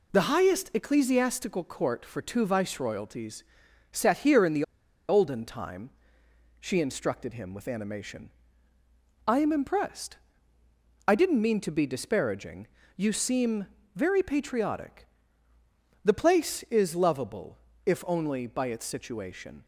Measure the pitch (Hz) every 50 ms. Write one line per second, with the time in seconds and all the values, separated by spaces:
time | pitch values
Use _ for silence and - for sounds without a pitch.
0 | _ _ - 190 165 180 277 339 370 381 359 - - - - 220 - - 285 294
1 | 269 233 254 247 247 254 - - - 196 - 196 165 _ - - 180 131 120 -
2 | - - - 147 - - - 240 226 175 196 190 190 - - - 135 113 110 98
3 | 107 107 - 123 113 107 - - _ _ _ _ _ _ _ _ _ _ - -
4 | - 214 175 - - 285 302 240 190 165 151 147 151 _ _ _ _ _ _ _
5 | _ - 185 208 190 151 135 113 113 - - 127 90 85 90 90 110 135 _ _
6 | _ _ _ _ _ _ _ _ _ _ _ _ - - 208 180 156 131 - -
7 | - 156 123 - - 123 127 117 101 90 95 101 - 135 123 110 104 101 104 104
8 | 101 - - - - 101 _ _ _ _ _ _ _ _ _ _ _ _ _ _
9 | _ _ _ _ _ - 226 277 311 302 320 294 262 - 370 403 381 - - -
10 | - - - _ _ _ _ _ _ _ _ _ _ _ _ _ _ _ _ _
11 | _ - 208 214 359 381 320 226 208 226 220 202 - 180 151 160 147 131 127 123
12 | - - 226 208 151 113 98 98 - 87 82 90 214 _ _ _ - _ _ -
13 | 185 220 196 - - - 254 254 247 233 220 208 190 - - _ _ _ _ 180
14 | 262 359 392 392 370 - 269 294 - - - 240 208 165 104 - - - _ -
15 | - _ _ _ _ _ _ _ _ _ _ _ _ _ _ _ _ _ _ _
16 | _ 190 208 - - 330 370 349 277 - - - - _ 240 220 196 160 160 175
17 | 185 175 151 135 127 98 107 95 78 76 - - _ _ _ _ _ 196 175 -
18 | - 175 175 170 160 151 139 127 123 113 - 139 131 127 117 117 - - - 127
19 | - - 120 107 98 92 85 - - - 69 71 -